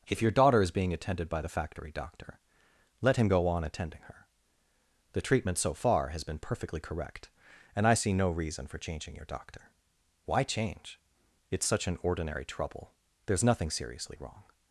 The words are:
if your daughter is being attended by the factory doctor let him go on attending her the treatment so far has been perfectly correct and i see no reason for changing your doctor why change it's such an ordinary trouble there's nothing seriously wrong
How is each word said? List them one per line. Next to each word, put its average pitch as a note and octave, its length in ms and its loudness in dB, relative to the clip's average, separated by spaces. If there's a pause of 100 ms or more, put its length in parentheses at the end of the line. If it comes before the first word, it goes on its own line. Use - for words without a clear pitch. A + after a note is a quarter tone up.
if - 140 -2
your A2+ 100 4
daughter C3 300 8
is F2+ 100 4
being F#2 220 2
attended F2 360 -4
by D#2+ 120 -2
the D#2 100 -6
factory D#2 420 -6
doctor - 480 -12 (600)
let B2 160 4
him A2+ 100 6
go F#2 220 6
on E2+ 160 0
attending D#2 380 -6
her - 260 -20 (880)
the F#2+ 80 0
treatment G2 360 2
so - 160 -2
far D#2+ 360 2
has D#2+ 140 -8
been D#2 160 -6
perfectly - 400 -6
correct - 520 -10 (440)
and G#2 120 4
i A#2 60 8
see A2 200 2
no F#2+ 160 4
reason D#2+ 380 -4
for - 120 -12
changing - 360 -10
your - 100 -14
doctor - 460 -14 (540)
why G2+ 180 2
change - 580 -6 (480)
it's - 160 -2
such - 220 0
an F2 160 -2
ordinary E2 420 -2
trouble - 480 -8 (320)
there's F#2+ 180 2
nothing A2+ 280 2
seriously - 480 -8
wrong C#2 240 -16 (280)